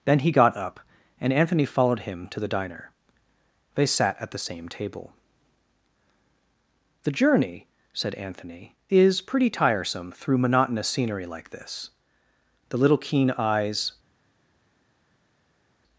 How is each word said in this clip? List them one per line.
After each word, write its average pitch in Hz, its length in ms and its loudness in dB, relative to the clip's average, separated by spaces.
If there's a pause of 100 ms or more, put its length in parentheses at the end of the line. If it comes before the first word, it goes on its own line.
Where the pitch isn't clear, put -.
Then 139 140 4
he 131 120 0
got 117 260 6
up 92 220 -10 (400)
and 127 120 -2
Anthony 160 340 2
followed 123 360 0
him 95 280 -10
to - 100 -10
the 104 80 -4
diner. 95 440 -6 (840)
They 143 100 2
sat 110 340 0
at 113 120 -10
the 98 80 -10
same 85 280 -12
table. 98 460 -10 (1900)
"The 147 80 0
journey," 143 560 0 (260)
said 107 220 -6
Anthony, 92 600 -14 (140)
"is 190 320 6
pretty 254 280 0
tiresome 98 600 0
through 131 280 0
monotonous 123 480 2
scenery 107 380 -4
like 82 260 -12
this." - 400 -14 (760)
The 127 80 -4
little 139 200 6
keen 135 340 0
eyes 107 600 -2 (2000)